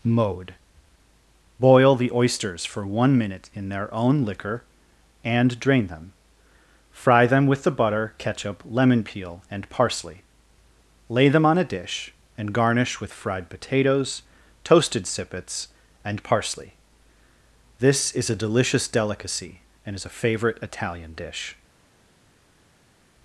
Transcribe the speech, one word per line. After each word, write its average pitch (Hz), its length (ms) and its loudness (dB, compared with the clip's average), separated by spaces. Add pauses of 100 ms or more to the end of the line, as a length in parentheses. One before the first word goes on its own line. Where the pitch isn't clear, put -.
Mode. 104 520 -2 (1040)
Boil 131 360 8
the 123 160 -2
oysters 117 540 -2
for - 180 -10
one 120 360 2
minute 98 340 -6
in 98 160 -10
their 98 240 -8
own 123 320 0
liquor, 104 380 -8 (600)
and 120 360 0
drain 127 300 2
them; 82 240 -16 (800)
fry 123 360 4
them 135 180 4
with 135 160 0
the - 100 0
butter, 110 460 -2
ketchup, - 480 -8
lemon 123 380 2
peel, 92 480 -12
and 101 180 -10
parsley; 95 540 -2 (840)
lay 127 220 6
them 156 160 4
on 160 140 4
a 180 40 0
dish, - 520 -10 (200)
and 104 160 -6
garnish 117 480 0
with 101 140 -12
fried 92 380 -8
potatoes, 135 720 -2 (400)
toasted 147 420 4
sippets, - 600 -10 (360)
and 104 200 -6
parsley. - 500 -2 (1040)
This 139 340 2
is 120 180 -4
a 110 40 0
delicious 110 520 0
delicacy, 98 720 -6 (260)
and 101 100 -10
is 95 100 -12
a - 100 -16
favourite 113 480 -2
Italian 85 520 -10
dish. - 440 -14 (1700)